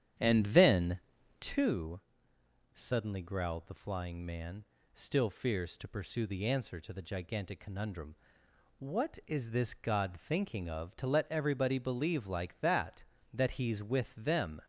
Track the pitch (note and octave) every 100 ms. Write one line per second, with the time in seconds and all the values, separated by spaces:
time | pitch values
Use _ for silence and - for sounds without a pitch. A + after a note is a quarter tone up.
0 | _ _ A2+ A2+ G2+ C3 F3+ F#2 F2 F2
1 | _ _ _ _ - - C#4 G#2 D#2+ F2
2 | _ _ _ _ _ _ _ - - A#2+
3 | G#2 G2 E2+ G2 E2+ E2 - - - F#2
4 | F2 E2+ F2 E2+ E2 G2 - _ _ -
5 | - C#3+ A2+ - B2+ G2+ E2+ - - G#2
6 | - A#2+ G#2+ F#2+ G#2+ C3+ - E2+ - F#2
7 | E2+ F#2+ F2 A2 F#2+ G2 - F#2+ G#2+ F2
8 | D2+ D2+ _ _ _ _ _ _ C3+ F#3
9 | D#4+ - - D3+ A#2 A#2 A#2+ - - G#2+
10 | F#2+ F2+ - E3 G3 G#2 E2+ D#2+ E2+ -
11 | C3 D3+ - D#3 D3 C3+ C3 C3 B2+ B2
12 | D#3+ D#3+ G2 F2+ F2+ - D#3+ E3 E2 -
13 | - _ _ A#2 B2+ - B2 G2+ G#2 C3
14 | A#2 - A2+ E3 F2+ D#2